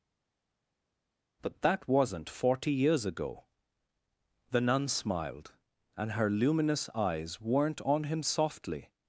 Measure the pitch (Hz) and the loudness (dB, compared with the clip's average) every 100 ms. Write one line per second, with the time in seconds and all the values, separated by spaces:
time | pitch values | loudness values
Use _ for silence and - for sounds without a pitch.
0 | _ _ _ _ _ _ _ _ _ _ | _ _ _ _ _ _ _ _ _ _
1 | _ _ _ _ 123 - 156 190 - 131 | _ _ _ _ -8 0 0 0 2 4
2 | 123 90 78 - 127 127 151 135 139 156 | 4 -2 -8 0 0 2 0 2 4 2
3 | 104 82 71 58 _ _ _ _ _ _ | 0 -4 -6 -8 _ _ _ _ _ _
4 | _ _ _ _ _ 123 123 135 139 - | _ _ _ _ _ 2 4 2 0 -2
5 | 110 87 76 64 - _ _ _ _ - | -2 -2 -2 -8 -16 _ _ _ _ -6
6 | 110 107 107 104 131 160 151 151 - 113 | -4 0 2 4 2 2 0 -2 -4 0
7 | 98 80 82 90 110 131 151 147 135 151 | 0 0 -4 -8 0 0 0 -2 -2 0
8 | 147 160 147 - 156 - - 76 - _ | 0 -4 -2 0 0 -2 -8 -8 -10 _